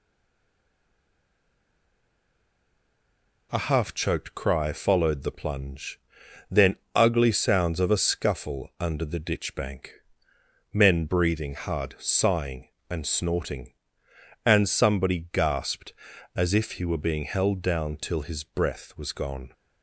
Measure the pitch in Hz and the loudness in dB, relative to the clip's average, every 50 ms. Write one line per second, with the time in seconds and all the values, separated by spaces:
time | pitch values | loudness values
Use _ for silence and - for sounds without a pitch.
0 | _ _ _ _ _ _ _ _ _ _ _ _ _ _ _ _ _ _ _ _ | _ _ _ _ _ _ _ _ _ _ _ _ _ _ _ _ _ _ _ _
1 | _ _ _ _ _ _ _ _ _ _ _ _ _ _ _ _ _ _ _ _ | _ _ _ _ _ _ _ _ _ _ _ _ _ _ _ _ _ _ _ _
2 | _ _ _ _ _ _ _ _ _ _ _ _ _ _ _ _ _ _ _ _ | _ _ _ _ _ _ _ _ _ _ _ _ _ _ _ _ _ _ _ _
3 | _ _ _ _ _ _ _ _ _ _ - 110 - - 143 127 107 - - - | _ _ _ _ _ _ _ _ _ _ -4 -4 0 2 2 2 2 0 -4 -4
4 | - 101 90 78 - - _ - - 104 90 80 76 76 76 - - - 98 90 | 0 0 0 0 -2 -8 _ -2 2 2 2 4 2 -2 -4 -2 2 2 4 4
5 | 85 80 76 71 71 73 - - - 80 71 67 67 69 67 69 - - - _ | 4 2 0 0 -4 -8 -8 -4 -6 -6 -4 -4 -8 -10 -10 -10 -12 -14 -14 _
6 | _ _ _ - - - - - - _ 95 104 98 92 95 _ _ _ _ 117 | _ _ _ -20 -20 -20 -20 -20 -14 _ 4 4 4 4 4 _ _ _ _ 4
7 | 117 120 117 117 120 120 107 - - - 104 92 87 85 82 82 92 90 107 101 | 4 4 6 4 4 4 2 0 0 2 2 2 2 0 2 0 2 2 2 2
8 | - - - _ - 107 92 - - 80 71 67 62 - _ _ 87 85 80 73 | 2 -2 -2 _ 0 -2 -2 -2 -6 -8 -8 -8 -8 -12 _ _ -4 -4 -2 -2
9 | 80 73 82 82 78 - 80 - - - _ - 69 67 69 67 - - - _ | -4 -4 -4 -6 -4 -4 -6 -6 -6 -10 _ -6 -6 -6 -8 -12 -14 -20 -20 _
10 | _ _ _ _ _ _ _ _ _ _ _ _ _ _ - 104 104 98 87 85 | _ _ _ _ _ _ _ _ _ _ _ _ _ _ 2 6 6 6 6 4
11 | 80 76 92 87 87 85 82 78 76 71 69 - - - 85 73 69 71 - - | 2 2 2 2 4 2 2 0 -4 -8 -8 -8 -6 -4 -4 -4 -4 -8 -10 -8
12 | - - - - - 104 90 82 73 69 65 65 - _ _ _ _ _ 87 82 | -6 -4 -2 2 2 2 2 0 -2 -6 -8 -10 -14 _ _ _ _ _ -6 -6
13 | 73 - - - 87 85 85 87 - - 73 65 60 - _ _ _ _ _ _ | -4 -4 -4 -2 0 0 -2 -2 -2 -4 -8 -8 -8 -14 _ _ _ _ _ _
14 | _ _ _ - - - - _ _ 120 110 104 104 - - - 123 110 104 95 | _ _ _ -20 -20 -20 -20 _ _ 4 4 4 4 2 2 2 2 2 4 2
15 | 92 92 92 85 82 - - 92 82 78 71 67 - - - - - - _ _ | 2 0 0 -2 -4 -4 -2 0 0 0 0 -2 -4 -6 -10 -10 -14 -20 _ _
16 | - - - - - _ _ - 90 87 92 107 107 - - - 92 85 82 76 | -20 -20 -20 -20 -20 _ _ -2 0 2 2 0 0 -2 -6 -4 -2 -2 -2 0
17 | 76 85 80 76 73 - - 98 92 101 101 92 85 92 87 82 78 76 76 - | 0 0 0 0 -4 -4 -2 0 0 0 0 0 -2 -2 -2 0 -2 -4 -6 -6
18 | - - 87 78 73 80 80 76 - _ _ - 87 71 64 - - - - - | -4 -4 -4 -4 -2 -4 -8 -8 -10 _ _ 0 0 0 0 -6 -16 -18 -14 -12
19 | 76 - - - 76 69 69 67 65 64 - _ _ _ _ _ | -12 -10 -6 -6 -6 -6 -6 -8 -10 -12 -16 _ _ _ _ _